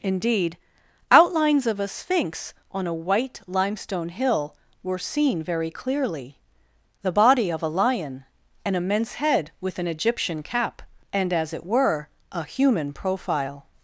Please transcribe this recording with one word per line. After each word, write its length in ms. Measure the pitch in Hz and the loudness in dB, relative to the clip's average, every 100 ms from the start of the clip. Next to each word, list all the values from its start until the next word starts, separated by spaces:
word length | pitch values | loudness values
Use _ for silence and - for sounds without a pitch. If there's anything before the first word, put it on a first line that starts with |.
Indeed, 560 | 196 190 220 220 170 170 _ _ _ _ _ | -2 0 0 0 -2 -4 _ _ _ _ _
outlines 560 | 269 349 339 302 294 233 | 8 8 4 4 4 2
of 120 | 202 | -2
a 80 | 196 | -4
sphinx 640 | - - 359 185 - - - _ | -6 -2 0 0 -6 -14 -16 _
on 160 | 190 185 | -4 -2
a 60 | |
white 480 | 165 170 202 262 - - | -2 0 0 0 -8 -4
limestone 600 | 185 196 208 - 185 170 | 0 0 -4 -4 -4 -4
hill 460 | 175 262 180 147 - _ _ | -2 0 0 -2 -12 _ _
were 140 | 185 180 | -6 -4
seen 440 | - 294 294 180 | -4 0 2 0
very 280 | 160 165 165 | -2 -2 -2
clearly. 680 | - 254 277 254 156 127 - _ _ _ _ _ _ | -4 -4 -2 -2 -4 -10 -16 _ _ _ _ _ _
The 100 | 196 | -2
body 380 | 175 226 262 190 | 4 6 6 2
of 120 | 160 | -2
a 60 | 160 | -2
lion, 560 | 165 226 247 147 131 - _ _ _ | 0 0 0 -4 -10 -16 _ _ _
an 120 | 196 185 | -2 -2
immense 380 | 180 214 226 | 0 -2 -2
head 380 | - 302 240 151 _ | -2 0 0 -2 _
with 180 | 185 - | -8 -4
an 100 | 175 | -4
Egyptian 540 | 160 226 240 - 156 | 0 -2 -2 -4 -6
cap, 400 | 151 240 202 - - - _ | -4 -4 -4 -6 -20 -20 _
and 200 | 196 185 | -2 0
as 220 | 175 160 | 0 -2
it 120 | 151 175 | -6 -2
were 420 | 240 254 151 151 _ _ | 0 2 0 -6 _ _
a 120 | - | -8
human 480 | 147 - 269 196 143 | -8 2 4 4 -2
profile. 760 | 139 190 185 - 156 135 143 - _ | -4 -4 -4 -2 -2 -2 -8 -18 _